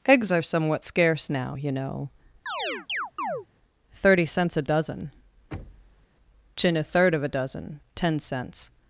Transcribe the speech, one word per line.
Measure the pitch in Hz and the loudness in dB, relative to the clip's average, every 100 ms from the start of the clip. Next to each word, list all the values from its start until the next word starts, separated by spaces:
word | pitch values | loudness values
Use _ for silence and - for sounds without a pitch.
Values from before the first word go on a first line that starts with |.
Eggs | - 269 202 | 6 6 6
are | 175 | 0
somewhat | 156 165 156 156 | 2 0 2 0
scarce | - - 165 156 - | -2 2 4 2 -2
now, | 139 127 | -4 -4
you | 139 143 | -6 -4
know; | 135 135 135 139 _ - - - - 719 440 294 784 807 1017 880 539 370 _ _ _ _ | -4 -4 -6 -10 _ -20 -12 -8 -6 -6 -8 -8 -8 -8 -8 -6 -6 -10 _ _ _ _
thirty | - 196 185 160 | 2 4 4 4
cents | - 175 165 | 0 0 -2
a | |
dozen; | 139 151 156 - 151 - _ _ _ - - - - _ _ _ _ _ _ - | 0 0 0 -8 -12 -14 _ _ _ -12 -12 -20 -20 _ _ _ _ _ _ 0
chin | 180 165 | 2 2
a | |
third | 151 175 180 | 0 4 4
of | 156 | 4
a | 147 | -2
dozen, | 135 131 - - 147 _ | -2 -4 -6 -12 -14 _
ten | - 175 151 | -2 0 0
cents. | - 131 - - - _ | -2 -4 -6 -8 -8 _